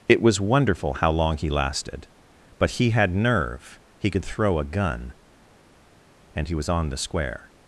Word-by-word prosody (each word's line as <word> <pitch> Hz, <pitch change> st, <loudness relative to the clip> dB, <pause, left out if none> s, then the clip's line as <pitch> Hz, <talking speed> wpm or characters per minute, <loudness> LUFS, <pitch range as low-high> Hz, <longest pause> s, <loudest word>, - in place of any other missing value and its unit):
It 120 Hz, -, +7 dB
was 110 Hz, -3 st, +5 dB
wonderful 100 Hz, -, +2 dB
how 80 Hz, +3 st, +3 dB
long 80 Hz, 0 st, +1 dB
he 80 Hz, -, -3 dB
lasted. 75 Hz, -1 st, -3 dB, 0.5 s
But -, -, +3 dB
he 120 Hz, -2 st, +2 dB
had 105 Hz, -5 st, +3 dB
nerve, 95 Hz, -, -1 dB, 0.2 s
he -, -, -1 dB
could 95 Hz, -3 st, -2 dB
throw 95 Hz, -3 st, 0 dB
a 75 Hz, -, -2 dB
gun, 70 Hz, -8 st, -4 dB, 1.2 s
and 75 Hz, +3 st, -4 dB
he 85 Hz, -, -3 dB
was 75 Hz, +1 st, -4 dB
on 85 Hz, -4 st, 0 dB
the 65 Hz, -, -7 dB
square. -, -, -5 dB
85 Hz, 170 wpm, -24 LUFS, 75-100 Hz, 1.2 s, It